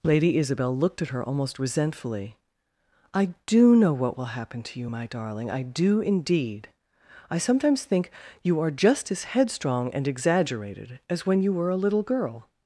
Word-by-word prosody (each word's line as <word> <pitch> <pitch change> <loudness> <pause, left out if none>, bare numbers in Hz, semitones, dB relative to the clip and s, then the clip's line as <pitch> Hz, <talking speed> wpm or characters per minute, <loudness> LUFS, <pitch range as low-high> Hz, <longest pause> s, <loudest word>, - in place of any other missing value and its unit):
Lady 160 +2 +4
Isabel 135 -4 0
looked 175 +6 -1
at 165 - -3
her 125 -2 -5
almost 135 +1 -4
resentfully. 125 -6 -4 0.8
"I 195 -2 0
do 235 +2 +8
know 210 -9 +6
what 130 -3 -2
will 130 - -7
happen 115 0 -9
to 125 - -11
you, 120 -1 -7
my 115 0 -7
darling, 110 0 -8
I 130 0 -4
do 175 +12 +1
indeed. 160 - -1 0.6
I 165 - -1
sometimes 270 - +2
think 180 -2 -1 0.3
you 175 -3 +2
are 160 +1 0
just 200 - +3
as 190 - -3
headstrong 140 - 0
and 140 +1 -3
exaggerated 130 - -1
as 175 -1 -3
when 190 0 +3
you 200 +1 +2
were 175 -1 -1
a 185 - 0
little 205 +3 +1
girl. 135 - -4
150 Hz, 175 wpm, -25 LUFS, 125-190 Hz, 0.8 s, do